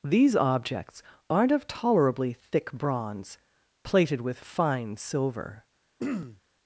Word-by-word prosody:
These 230 - +5
objects 130 -2 0 0.3
aren't 235 +6 +4
of 295 -2 +2
tolerably 135 - +2
thick 135 +5 -3
bronze, 110 -8 -5 0.5
plated 160 -9 +3
with 125 0 -5
fine 130 -12 -2
silver. 120 -5 -5
135 Hz, 100 wpm, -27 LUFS, 120-165 Hz, 0.5 s, These